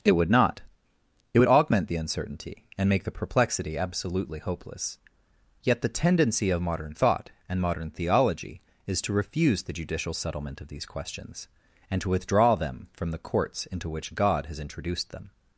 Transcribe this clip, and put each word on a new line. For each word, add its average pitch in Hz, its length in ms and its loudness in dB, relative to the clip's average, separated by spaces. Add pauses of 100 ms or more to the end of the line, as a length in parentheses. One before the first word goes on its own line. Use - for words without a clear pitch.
It 101 100 8
would 85 180 4
not. 117 300 4 (680)
It 127 80 6
would 123 120 6
augment 123 420 4
the 85 80 -2
uncertainty, - 680 -6 (120)
and 98 120 2
make 98 160 2
the - 60 -2
perplexity - 680 -2
absolutely 90 600 -4
hopeless. - 580 -8 (640)
Yet 120 180 0
the 120 80 -2
tendency 147 640 2
of 87 100 2
modern 82 320 -4
thought - 400 0 (180)
and 92 120 0
modern 82 300 -2
theology 90 720 0 (260)
is 95 160 -2
to - 100 -4
refuse 104 500 2
the - 100 -10
judicial 80 420 -4
settlement 73 460 -6
of 73 80 -12
these 71 180 -10
questions, - 600 -12 (420)
and 95 120 0
to 95 80 -2
withdraw 101 460 4
them 67 360 -6
from 85 200 -4
the 82 100 -6
courts - 440 -4
into 87 220 -6
which 78 280 -6
God 87 300 2
has 76 120 -8
introduced 78 520 -6
them. - 200 -14 (280)